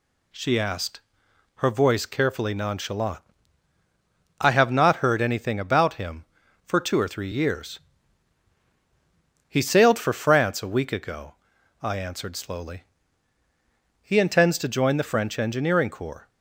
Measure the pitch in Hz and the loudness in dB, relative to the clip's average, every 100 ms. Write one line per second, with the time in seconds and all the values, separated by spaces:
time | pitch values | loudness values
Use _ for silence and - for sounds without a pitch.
0 | _ _ _ - - 117 104 87 - - | _ _ _ -8 -2 0 0 -4 -8 -10
1 | _ _ _ _ _ _ 131 113 139 117 | _ _ _ _ _ _ -2 2 2 2
2 | - - 135 - 107 101 104 101 - 101 | -4 -2 -2 -2 -4 -2 -4 -6 -6 -4
3 | 110 82 _ _ _ _ _ _ _ _ | -4 -6 _ _ _ _ _ _ _ _
4 | _ _ _ _ 139 127 123 127 160 160 | _ _ _ _ 2 4 2 4 4 4
5 | 131 113 120 117 - 104 95 143 165 - | 0 2 0 -2 -2 -4 0 2 2 -2
6 | 90 82 - _ _ _ _ 175 170 165 | -10 -10 -16 _ _ _ _ -2 0 0
7 | 95 - 98 113 151 85 - - _ _ | 0 -4 -6 -2 -2 -4 -10 -18 _ _
8 | _ _ _ _ _ _ _ _ _ _ | _ _ _ _ _ _ _ _ _ _
9 | _ _ _ _ _ 143 135 185 233 220 | _ _ _ _ _ -2 2 6 6 4
10 | - - - 151 107 - 98 113 135 104 | -2 -2 4 4 4 -2 -4 -2 -2 -6
11 | - 78 69 _ _ _ _ _ 113 101 | -6 -12 -14 _ _ _ _ _ -6 -4
12 | 90 90 98 87 - 87 82 92 _ _ | -6 -8 -10 -12 -10 -10 -10 -14 _ _
13 | _ _ _ _ _ _ _ _ _ _ | _ _ _ _ _ _ _ _ _ _
14 | _ 208 185 - 170 165 139 131 131 147 | _ 2 4 4 4 2 -4 0 2 0
15 | - 117 107 - 113 120 156 180 120 - | 0 -2 -2 -2 -4 -2 0 0 0 -6
16 | 82 - _ _ | -12 -12 _ _